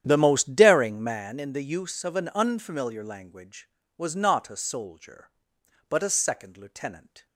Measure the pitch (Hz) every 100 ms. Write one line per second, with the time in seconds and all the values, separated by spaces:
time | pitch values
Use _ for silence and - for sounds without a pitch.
0 | - 147 151 139 - 131 214 170 113 107
1 | 113 113 101 131 143 139 139 170 180 -
2 | 180 180 165 202 233 233 - 151 123 110
3 | 107 101 92 92 92 - _ _ _ -
4 | 165 175 202 147 - 104 - 131 101 82
5 | - - - _ _ _ _ _ _ 156
6 | 196 - - 123 95 92 98 - 131 82
7 | _ - _